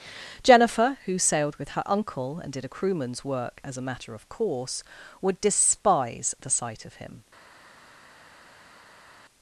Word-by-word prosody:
Jennifer, 235 +1 +6
who 185 -2 -3
sailed 150 -5 +2
with 140 - -11
her - - -4
uncle 160 -8 -4
and 140 -5 -12
did 130 -1 -9
a 135 - -10
crewman's 135 -11 -5
work 130 -3 -6
as 140 -2 -11
a 130 +1 -9
matter 125 -3 -10
of 105 -2 -21
course, 130 - -5 0.4
would 190 -1 -2
despise 210 -1 +3
the - - -14
sight - - -1
of - - -19
him. - - -18
145 Hz, 140 wpm, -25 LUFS, 130-200 Hz, 0.4 s, Jennifer